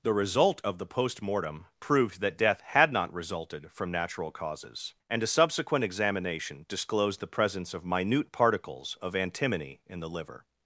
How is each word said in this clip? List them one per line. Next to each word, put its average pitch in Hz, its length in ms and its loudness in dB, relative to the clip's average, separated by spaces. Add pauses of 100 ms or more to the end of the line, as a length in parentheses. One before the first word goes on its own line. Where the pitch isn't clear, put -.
The 113 100 2
result 104 500 4
of 95 160 -2
the 90 80 -6
post - 340 -2
mortem 87 460 -4 (120)
proved 123 420 2
that 98 160 0
death 107 240 4
had 151 300 6
not 95 220 0
resulted 82 580 -8
from 90 200 -4
natural 85 400 -4
causes, - 640 -10 (160)
and 113 100 0
a 113 60 0
subsequent 156 560 2
examination 90 840 -2
disclosed 104 520 -2
the 98 80 -8
presence 98 480 -2
of 85 100 -10
minute 95 460 0
particles 98 680 0
of 92 160 -6
antimony 92 680 -2
in 90 140 -12
the 82 100 -6
liver. 82 360 -10 (200)